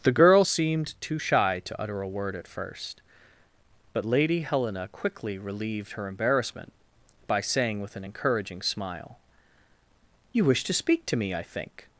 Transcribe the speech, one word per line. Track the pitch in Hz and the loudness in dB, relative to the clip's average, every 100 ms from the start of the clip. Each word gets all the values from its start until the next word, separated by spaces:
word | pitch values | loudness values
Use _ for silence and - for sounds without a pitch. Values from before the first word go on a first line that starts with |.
The | 143 | 2
girl | 127 170 196 | 8 10 10
seemed | 190 - 160 160 151 - | 6 2 0 0 -4 -10
too | - 156 | -6 -4
shy | - 131 98 92 | 2 2 2 -2
to | - - | -6 -8
utter | 107 101 | -6 -4
a | 98 | -4
word | 98 98 92 | -4 -6 -6
at | - | -10
first, | - 90 - - - _ - - _ _ _ _ _ _ | -10 -10 -10 -14 -14 _ -20 -20 _ _ _ _ _ _
but | 113 | -4
Lady | 107 127 156 170 | 2 2 2 0
Helena | 147 139 117 92 92 | 0 -2 0 -4 -8
quickly | - 202 - 110 95 | -4 -6 -4 -6 -6
relieved | 101 104 110 107 104 | -6 -4 -4 -4 -6
her | - 101 | -8 -8
embarrassment | 98 113 135 - 85 - _ _ _ _ _ - | -2 2 2 0 -10 -18 _ _ _ _ _ 0
by | 104 | 0
saying, | - 135 120 104 | 2 0 0 -2
with | 101 - | -8 -10
an | |
encouraging | 98 - 139 113 98 92 | -12 -4 0 0 -2 -6
smile: | - - 95 85 - 117 _ _ _ _ _ _ _ _ _ _ _ | -6 -4 -6 -8 -12 -20 _ _ _ _ _ _ _ _ _ _ _
"You | 240 | 2
wish | 160 123 | 4 4
to | - | 2
speak | 185 - 330 - | -2 2 0 0
to | 123 | -2
me, | 98 | -2
I | 87 | -4
think?" | - - - - - | -6 -8 -8 -16 -20